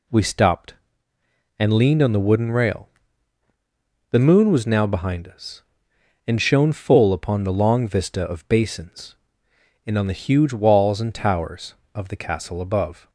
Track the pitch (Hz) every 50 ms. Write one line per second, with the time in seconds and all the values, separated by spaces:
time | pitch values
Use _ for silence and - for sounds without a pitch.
0 | _ _ - 113 98 - - - 107 90 85 - _ - - _ _ _ _ _
1 | _ _ _ _ _ _ _ _ _ _ _ - 107 104 107 110 120 139 151 156
2 | 143 123 107 104 98 101 110 110 117 113 117 120 120 107 - - - _ _ _
3 | _ _ _ _ _ _ _ _ _ _ _ _ _ _ _ _ _ _ _ _
4 | _ _ - 120 127 151 175 202 220 220 180 127 107 113 110 110 107 104 101 87
5 | 82 95 90 87 85 - - _ - - - - _ _ _ _ _ _ _ _
6 | _ _ _ _ _ - 117 110 - - - 139 147 156 151 - - - 135 117
7 | 110 98 95 90 - - 104 101 98 95 95 98 104 110 117 123 123 104 95 98
8 | 92 - - 98 87 82 87 85 _ _ 113 113 113 104 - - 82 87 _ -
9 | - - _ _ _ _ _ _ _ _ _ _ _ _ _ _ _ 113 107 104
10 | 98 95 92 - - - 135 143 156 147 123 104 104 110 104 101 98 104 107 101
11 | 113 117 - - - 104 95 85 82 - 80 - - - _ _ _ _ _ 104
12 | 101 95 - - - - 82 76 - - 90 87 90 92 107 101 90 80 76 -
13 | _ _